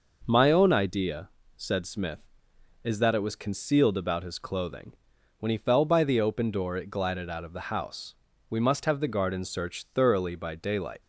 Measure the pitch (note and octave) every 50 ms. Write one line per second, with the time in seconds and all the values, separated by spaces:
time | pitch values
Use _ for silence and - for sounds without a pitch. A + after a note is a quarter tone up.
0 | _ _ _ _ - A#2 A#2 A#2+ C3 C#3+ D#3 F3+ G3 F#3+ D3+ G#2+ G2 F#2+ F#2+ G2
1 | F#2+ F2 D2+ D#2 F2+ - _ _ _ - _ - - - G#2 F#2 F2+ - - G#2
2 | F#2+ E2 D2+ - - _ _ _ _ _ _ - - _ _ _ - A#2 A2 G#2
3 | A2+ A2+ A2+ G#2+ G2 G#2 - _ - G#2 G2 - - - C#3+ C#3+ C#3+ A2+ G2 F#2+
4 | F2 F2+ E2+ F2 F2 F2 - - - - F#2+ F#2 F2+ E2+ D#2 - - A#1+ - _
5 | _ _ _ _ _ _ _ _ - A2+ A2+ G#2 _ - B2 C3+ D#3 D3+ E3+ E3
6 | D#3 C#3 C3 A2+ G#2+ G#2+ G#2 - A#2 A2+ G2 G2+ F#2 F2+ F2+ F#2 E2+ G2 - G2+
7 | F#2+ F2+ F#2 F2+ F2 E2+ E2+ E2 E2 E2 F2 F2+ - - A2 F#2+ C#2 - - -
8 | - - - _ _ _ _ _ _ _ A2+ A2+ A#2 B2+ C#3+ - - D#3 D3+ C#3
9 | D3 C#3+ G#2+ G#2 F#2+ F#2 F#2+ F#2 F#2 - - F#2 F2 F2 - - - _ _ C3
10 | C3 B2 G#2+ F#2+ F#2 F2 F2 E2 F2 E2 D#2+ D#2+ - G2 G#2 G2+ E2+ A#1+ G#1+ -
11 | _